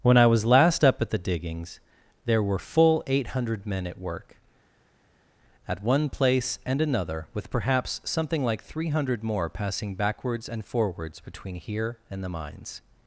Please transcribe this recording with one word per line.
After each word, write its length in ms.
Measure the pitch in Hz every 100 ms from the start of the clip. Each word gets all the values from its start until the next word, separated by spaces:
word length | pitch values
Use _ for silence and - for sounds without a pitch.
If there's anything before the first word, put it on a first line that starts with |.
When 160 | 123 123
I 80 |
was 200 | 120 117
last 380 | 113 127 165 -
up 160 | 139 -
at 120 | 117
the 80 | 104
diggings, 600 | 87 87 82 82 82 - _ _ _ _
there 160 | - 113
were 160 | 101 95
full 460 | - - 165 160
eight 220 | - 139 123
hundred 400 | 131 117 110 104
men 180 | 95
at 140 | 90 -
work, 360 | 92 85 - - _ _ _ _ _ _ _ _ _ _ _ _ -
at 160 | 92
one 240 | 104 139 151
place 500 | - 131 131 - - -
and 140 | 135
another, 480 | 156 117 85 80 82
with 160 | 107 -
perhaps 500 | 123 98 131 - - -
something 400 | - 156 156 127
like 180 | 113
three 240 | - 151 165
hundred 340 | 151 135 117
more 280 | 113 104 85
passing 440 | - 101 - 104 95
backwards 520 | 104 - 127 117 -
and 180 | 113
forwards 540 | - 123 104 85 80 -
between 380 | - - 98 90
here 420 | - 107 113 120 _
and 140 | 98
the 60 | 92
mines. 540 | 85 76 82 - - _ _